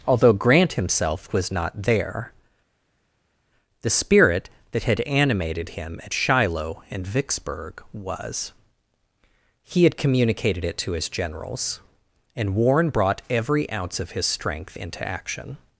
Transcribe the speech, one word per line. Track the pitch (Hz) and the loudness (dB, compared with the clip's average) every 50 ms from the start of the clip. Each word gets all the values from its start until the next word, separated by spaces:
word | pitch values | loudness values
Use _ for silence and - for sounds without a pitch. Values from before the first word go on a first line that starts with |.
| - | 2
Although | - 131 113 127 120 107 | 2 4 8 8 6 6
Grant | 98 - 123 131 165 185 - - | 6 4 6 6 6 6 4 2
himself | - 95 85 - - 95 78 80 80 - - | -2 -2 -2 0 0 0 0 -2 -4 -6 -2
was | - 98 90 - | -2 -2 0 0
not | 98 90 82 82 - 104 98 | -2 -2 -2 -4 -6 -4 0
there, | - 117 101 - - - 110 117 - _ _ _ _ _ _ _ _ _ _ _ _ _ _ _ _ _ _ _ _ _ _ _ _ _ _ _ _ _ _ | 2 2 2 0 -2 -6 -8 -8 -10 _ _ _ _ _ _ _ _ _ _ _ _ _ _ _ _ _ _ _ _ _ _ _ _ _ _ _ _ _ _
the | - 113 | -4 -2
spirit | - - - - 202 202 185 92 85 92 - - - _ _ _ | -2 -2 2 4 6 6 8 6 4 0 -4 -6 -20 _ _ _
that | - 113 - | -6 -2 0
had | 123 107 107 | 0 0 0
animated | - 147 143 139 143 139 117 95 82 80 80 85 80 - | 0 0 0 2 2 2 2 0 -2 -2 -4 -4 -6 -8
him | - - 80 82 85 - - | -8 -10 -10 -10 -10 -12 -10
at | - | -8
Shiloh | - - - - 135 131 113 90 82 80 78 80 82 - - - | -6 -4 0 2 2 2 2 2 0 -2 -4 -6 -8 -10 -14 -12
and | - 98 90 | -10 -8 -8
Vicksburg | 92 104 131 143 - - - - 76 71 82 80 78 - - - - | -2 -4 -4 -2 -2 -6 -6 -6 -8 -8 -8 -10 -14 -14 -18 -20 -16
was. | - 107 95 92 87 - - 107 117 - - - - _ _ _ _ _ _ _ _ _ _ _ _ _ _ _ _ _ _ _ _ _ _ | -14 -10 -8 -8 -8 -8 -8 -8 -8 -8 -10 -10 -14 _ _ _ _ _ _ _ _ _ _ _ _ _ _ _ _ _ _ _ _ _ _
He | _ - 180 175 | _ 4 6 6
had | 160 - - | 6 4 2
communicated | - 139 131 127 123 113 107 - - 113 92 87 87 | 0 2 4 4 2 2 0 0 0 -2 -2 0 -4
it | 85 - - | -4 -4 -4
to | - 101 | -6 -4
his | 87 80 80 - | -4 -4 -6 -6
generals, | - - 90 80 78 85 85 - 113 - - - - - - _ _ _ _ _ _ _ _ _ _ | -6 -6 -6 -6 -6 -10 -10 -8 -8 -6 -6 -8 -8 -10 -14 _ _ _ _ _ _ _ _ _ _
and | 127 110 98 95 | -4 -2 0 2
Warren | 107 117 127 135 151 170 160 | 4 4 4 4 4 2 2
brought | - 117 98 95 101 - - - | 2 2 2 2 0 -2 -4 -2
every | - 117 113 135 147 151 147 - | -2 -2 0 2 0 0 0 -2
ounce | - 104 92 87 - - | -4 -6 -6 -6 -4 -6
of | 92 - | -6 -6
his | - 95 92 | -4 -4 -2
strength | - - - - - 76 78 80 - - | -2 -4 -4 -4 -6 -6 -6 -10 -12 -12
into | - - 87 - - - | -10 -10 -10 -8 -8 -6
action. | 98 92 - - - - - - - 139 - _ _ _ | -6 -6 -8 -8 -10 -10 -10 -10 -12 -14 -14 _ _ _